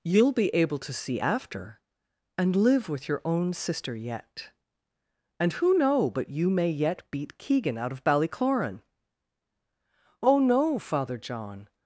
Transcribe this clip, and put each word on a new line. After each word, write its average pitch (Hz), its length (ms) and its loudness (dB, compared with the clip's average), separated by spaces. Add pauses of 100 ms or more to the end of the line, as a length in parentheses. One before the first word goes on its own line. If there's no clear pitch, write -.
"You'll 208 280 4
be 240 180 2
able 156 300 0
to - 140 -10
see - 260 -6
after, 110 600 -4 (580)
and 180 180 2
live 233 320 4
with 147 200 -6
your 147 180 -2
own 170 280 0
sister - 420 -6
yet; 113 560 -10 (880)
and 170 140 2
who 370 240 2
know 269 340 2
but 120 180 -4
you 160 200 0
may 175 200 2
yet 156 400 -2
beat 143 280 -8
Keegan 196 400 0
out 120 140 -4
of 131 120 -10
Ballycloran?" 160 760 0 (1400)
"Oh, 277 180 6
no, 269 380 2
Father 135 400 -4
John! 107 500 -10 (180)